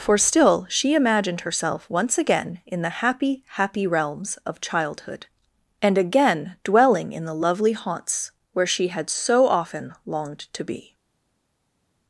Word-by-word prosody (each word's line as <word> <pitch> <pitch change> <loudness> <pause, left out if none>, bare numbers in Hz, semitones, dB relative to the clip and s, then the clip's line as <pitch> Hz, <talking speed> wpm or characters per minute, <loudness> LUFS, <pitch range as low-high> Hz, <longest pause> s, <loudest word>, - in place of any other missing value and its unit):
For 210 - +3
still 290 - +5
she 275 +9 +1
imagined 210 - +2
herself 165 -2 -3
once 180 - 0
again 300 - 0
in 180 -2 -6
the 170 +6 -5
happy, 265 +2 0
happy 195 0 -2
realms 165 +2 -2
of - - -8
childhood; - - -5 0.5
and 205 -2 +3
again 190 - +2
dwelling 225 -1 +4
in 165 - -9
the 160 -1 -8
lovely 175 +7 +1
haunts 230 - -4 0.2
where 180 0 +1
she 180 +1 +1
had 160 -3 -6
so 250 +1 +4
often 170 -9 -2
longed 150 -1 -8
to - - -7
be. - - -10
195 Hz, 145 wpm, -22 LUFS, 170-245 Hz, 0.5 s, still